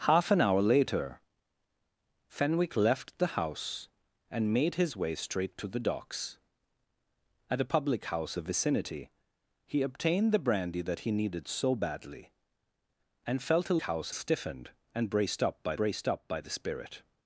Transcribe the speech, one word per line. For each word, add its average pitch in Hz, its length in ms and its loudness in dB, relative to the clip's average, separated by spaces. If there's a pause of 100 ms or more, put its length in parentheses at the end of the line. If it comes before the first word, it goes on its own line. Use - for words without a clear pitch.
Half 165 260 6
an 185 100 6
hour 98 220 6
later, 104 580 2 (1040)
Fenwick 165 480 0
left 113 440 2
the 175 180 0
house - 500 -4 (440)
and 110 200 0
made 135 220 2
his 170 240 -2
way 82 160 0
straight - 460 -4
to 104 80 -6
the 101 120 -4
Docks. - 600 -4 (1120)
At 127 100 0
a 127 100 -2
public 143 340 0
house 82 300 -4
the 82 120 -4
vicinity 90 640 -2 (560)
he 143 160 -2
obtained 170 500 0
the 190 140 2
brandy 90 380 2
that 85 160 -2
he 107 200 0
needed 90 280 -2
so - 260 0
badly, 78 580 -6 (960)
and 127 160 -2
felt 175 300 2
a 170 100 4
house 82 300 -4
stiffened - 600 -4 (220)
and 113 160 0
braced 104 320 2
up 101 220 0
by 78 140 -2
braced 107 320 -2
up 101 220 -2
by 80 140 -4
the 73 100 -16
spirit. - 520 -8 (240)